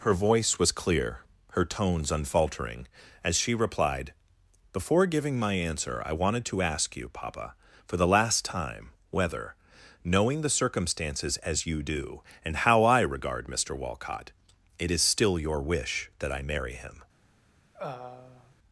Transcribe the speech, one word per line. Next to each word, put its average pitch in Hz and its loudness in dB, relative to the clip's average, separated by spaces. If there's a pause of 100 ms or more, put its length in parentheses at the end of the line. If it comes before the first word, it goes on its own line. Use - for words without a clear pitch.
Her 107 4
voice 107 2
was - 4
clear, 65 -2 (320)
her 90 2
tones 87 0
unfaltering, 73 0 (360)
as 87 0
she - 2
replied: 76 0 (580)
"Before 180 4
giving 147 -2
my 104 0
answer 80 -2
I 71 -6
wanted 98 0
to 92 -2
ask 76 -2
you, 58 -10
papa, - -10 (340)
for - -4
the 87 6
last 110 4
time, 58 -6 (220)
whether, 82 -2 (500)
knowing 104 2
the 147 0
circumstances 82 -2
as 80 -2
you 78 -2
do 71 -6 (200)
and 80 -4
how 117 8
I 120 6
regard 67 -2
Mister 64 -4
Walcott, 62 -8 (460)
it 85 -4
is 85 2
still 98 2
your 78 -2
wish 71 -4 (100)
that 71 -4
I 67 -6
marry 67 -6
him?" - -16 (1700)